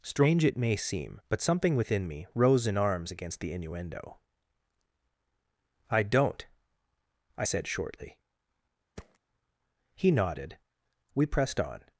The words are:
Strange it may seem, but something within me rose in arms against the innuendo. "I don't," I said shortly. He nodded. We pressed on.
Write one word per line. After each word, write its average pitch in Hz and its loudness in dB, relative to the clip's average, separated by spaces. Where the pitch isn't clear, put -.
Strange 156 2
it - 2
may 117 2
seem, 76 -8
but 110 -2
something 175 2
within 107 0
me 76 -10
rose 123 6
in 101 0
arms 95 0
against 87 -10
the 82 -6
innuendo. 85 -8
"I 110 4
don't," 127 2
I - -4
said 80 -4
shortly. - -10
He 185 4
nodded. 90 0
We 147 2
pressed - 0
on. 69 -8